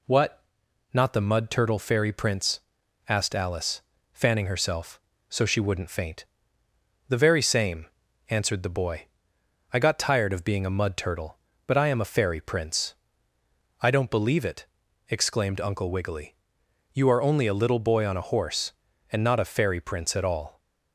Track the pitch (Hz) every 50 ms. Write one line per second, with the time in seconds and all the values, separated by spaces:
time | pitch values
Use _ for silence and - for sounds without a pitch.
0 | _ - 127 135 151 - - _ _ _ _ _ _ _ _ _ _ _ - 127
1 | 131 127 - 110 101 104 107 113 113 - - - 117 110 110 98 - - 113 107
2 | 107 107 101 - - 110 98 95 - - - - _ _ _ _ _ _ _ _
3 | _ - 110 101 95 - - 101 92 90 87 82 - - - - _ _ _ _
4 | _ _ _ - - 120 113 110 98 92 95 - - - 87 82 82 - - _
5 | _ _ _ _ _ _ - - 113 104 - 117 104 101 98 87 90 - - -
6 | 90 80 80 - - _ _ _ _ _ _ _ _ _ _ _ _ _ _ _
7 | _ - 127 120 147 160 165 151 120 - - 120 107 95 85 80 80 - _ _
8 | _ _ _ _ _ - 113 110 107 - 107 95 92 95 85 98 90 87 82 78
9 | - _ _ _ _ _ _ _ _ _ _ _ _ _ - 123 127 156 151 -
10 | - - 139 127 107 98 95 90 85 113 104 98 95 95 95 98 104 98 92 -
11 | - 92 87 82 80 80 - _ _ _ _ _ _ - 131 139 147 151 135 117
12 | 101 - - 123 107 90 82 80 - - - 90 80 80 - - - - - _
13 | _ _ _ _ _ _ _ _ _ _ _ _ _ _ _ _ - 120 131 139
14 | 131 113 - 110 104 117 147 170 120 90 - - - _ _ _ _ _ _ _
15 | _ - - 104 - - - 117 101 98 95 - 85 101 98 - 95 90 90 92
16 | 85 - 82 78 73 - _ _ _ _ _ _ _ _ _ _ _ _ _ 135
17 | 135 131 123 120 - 143 151 147 127 107 98 101 113 117 123 117 107 113 113 110
18 | 107 101 92 90 85 - 131 113 87 76 - - - - _ _ _ _ _ _
19 | _ _ - 107 110 120 123 113 95 - - - 107 98 90 87 - - 101 87
20 | 82 - - 101 92 92 87 78 73 - _ _ _ _ _ _ _ _